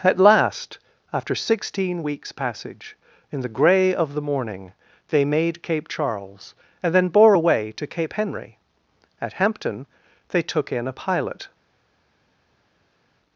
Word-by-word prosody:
At 185 0 +4
last, 205 +3 +5 0.3
after - - -2
sixteen 190 -6 -2
weeks 150 -2 -6
passage, - - -8 0.4
in 140 - -4
the 125 -2 -6
grey 185 +10 +4
of 160 -5 -1
the 150 - -3
morning, 115 -11 -5 0.4
they 145 -2 +3
made 165 +3 0
Cape 160 -2 -4
Charles, 100 -9 -6 0.3
and 175 -1 0
then 185 0 +5
bore 210 +4 +8
away 165 - +3
to 150 - -6
Cape 165 -2 -5
Henry: 215 0 -5 0.6
at - - -6
Hampton - - -2 0.4
they 175 -3 +1
took 155 -2 -3
in 120 +1 -3
a 130 - -5
pilot. - - -4
160 Hz, 135 wpm, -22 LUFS, 140-185 Hz, 0.6 s, bore